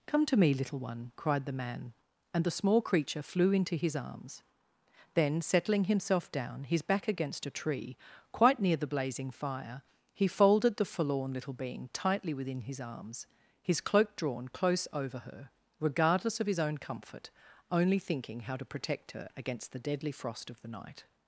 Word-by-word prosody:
"Come 300 0 +4
to 265 - +3
me, 165 -8 +7
little 135 0 -4
one," 120 -1 -8
cried 145 -4 0
the 140 - -4
man, 125 -2 -6 0.4
and 170 -1 +2
the 175 - +1
small 210 +6 +4
creature 155 - 0
flew 180 +5 +3
into 190 -3 +2
his 160 -1 -1
arms; 145 - -8 0.7
then 155 0 +3
settling 190 +5 +3
himself 190 -3 +1
down, 135 0 -5
his 165 +3 0
back 195 +7 0
against 165 -10 -2
a 140 - -6
tree, 130 -5 -4 0.3
quite 245 +3 +7
near 180 -5 +3
the 150 0 -3
blazing 135 -2 -3
fire, 130 -1 -7 0.3
he 195 - +2
folded 210 +4 +6
the 210 - +2
forlorn 140 -7 -2
little 130 +1 -6
being 125 0 -8
tightly 190 -3 0
within 135 -2 -5
his 135 +4 -8
arms, 115 -1 -9 0.3
his 175 -5 +1
cloak 210 0 +4
drawn 125 -6 -3
close 180 +7 +1
over 135 -4 -5
her, 135 +3 -15 0.3
regardless 170 +9 +2
of 220 - 0
his 200 -4 0
own 150 -1 0
comfort, - - -11 0.4
only 180 +3 +4
thinking 125 -10 -5
how 130 +4 -6
to 135 - -9
protect - - -5
her - - -10
against 125 -3 -7
the 130 - -7
deadly 145 +3 -3
frost 125 -4 -8
of 120 -1 -14
the 115 - -14
night. 115 - -13
150 Hz, 180 wpm, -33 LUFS, 130-185 Hz, 0.7 s, me